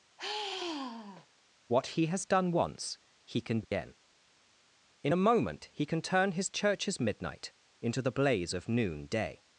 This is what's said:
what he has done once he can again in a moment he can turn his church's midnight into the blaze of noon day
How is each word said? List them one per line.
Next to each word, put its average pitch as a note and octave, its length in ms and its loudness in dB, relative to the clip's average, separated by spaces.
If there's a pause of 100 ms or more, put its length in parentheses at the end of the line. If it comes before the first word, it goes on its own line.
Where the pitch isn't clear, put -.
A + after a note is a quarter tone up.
(1700)
what A#2+ 280 2
he E3 120 4
has F#3 180 -2
done F#3 260 4
once G#2 460 0 (280)
he - 160 -2
can A2+ 200 0
again F#2 340 -4 (1080)
in D3 120 2
a F#3 140 4
moment C3 460 2
he D3 140 -2
can E3 160 -2
turn F#3 300 2
his F3+ 180 -4
church's G3+ 500 -2
midnight F#2+ 520 -2 (300)
into A#2 200 0
the B2 100 0
blaze B2 420 2
of F2+ 140 -6
noon F#2+ 380 0
day F#2+ 360 -2 (160)